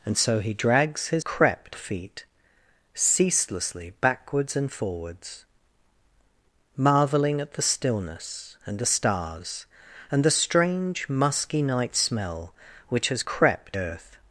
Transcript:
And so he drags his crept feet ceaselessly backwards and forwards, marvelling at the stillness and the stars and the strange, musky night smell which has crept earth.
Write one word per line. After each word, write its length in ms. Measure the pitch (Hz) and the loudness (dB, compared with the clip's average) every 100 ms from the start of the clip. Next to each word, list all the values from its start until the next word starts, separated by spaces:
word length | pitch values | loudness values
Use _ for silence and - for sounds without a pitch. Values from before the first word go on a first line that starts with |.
And 120 | - 107 | -2 0
so 220 | - 110 | 2 0
he 140 | 107 | 0
drags 560 | 104 117 127 156 147 - | 0 4 4 4 -2 -2
his 160 | 165 | -2
crept 580 | - - 147 90 - | -2 4 4 4 -10
feet 500 | - - 95 92 - - _ _ _ _ _ _ | -16 -8 -8 -8 -16 -20 _ _ _ _ _ _
ceaselessly 960 | - - - 185 - - 92 - 90 85 - | -2 0 2 2 2 -2 -4 -6 -8 -14 0
backwards 560 | 127 127 - 143 139 139 | 0 0 -2 -2 0 -2
and 140 | 135 | -4
forwards, 760 | - 101 87 85 87 - - _ _ _ _ _ _ _ _ _ _ _ _ _ | -4 -4 -4 -8 -10 -16 -20 _ _ _ _ _ _ _ _ _ _ _ _ _
marvelling 680 | - 139 143 143 147 147 147 | 2 4 6 4 2 2 -2
at 120 | 143 | -4
the 100 | - | -4
stillness 960 | - - 135 110 85 85 - - - - | -2 0 0 0 -4 -8 -12 -14 -16 -16
and 140 | - 104 | -10 -4
the 60 | 110 | -2
stars 800 | - 117 95 82 82 90 - - - - - - | 0 0 0 -4 -8 -10 -12 -14 -20 -20 -20 -2
and 120 | 143 | 2
the 80 | 147 | 4
strange, 800 | - - 170 175 180 185 180 - | 2 2 2 2 0 -4 -4 -4
musky 520 | 135 143 - - 151 | 2 2 0 -2 0
night 340 | 139 123 120 | 2 0 0
smell 600 | - - 117 92 82 85 _ - - _ | -2 -2 -2 -4 -6 -10 _ -20 -20 _
which 200 | 120 - | -2 0
has 140 | 127 | -4
crept 580 | - - 151 90 - | -4 2 2 2 -6
earth. 420 | 98 90 85 - - _ | -4 -4 -6 -14 -20 _